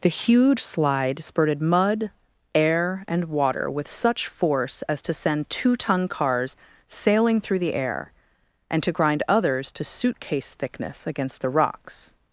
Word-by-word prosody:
The 180 - +5
huge 245 +9 +4
slide 140 -1 0
spurted 155 -2 0
mud, 195 +7 +2 0.5
air, 170 +5 +2
and 170 0 -1
water 145 -4 0
with 145 0 -5
such 235 -1 0
force 135 -7 -1
as 150 -2 -3
to 165 - -3
send 150 -1 -2
two 250 -1 +2
ton 190 -6 +1
cars 130 -5 -1 0.3
sailing 220 +1 +3
through 195 -2 -1
the 175 -3 -1
air, 130 -2 -4 0.6
and 160 -1 +1
to 175 - +1
grind 155 -3 +2
others 135 -11 +1
to - - -6
suitcase 155 - -3
thickness - - -8
against 135 -1 -5
the 130 - -1
rocks. 155 +4 -2
160 Hz, 150 wpm, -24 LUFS, 145-195 Hz, 0.6 s, The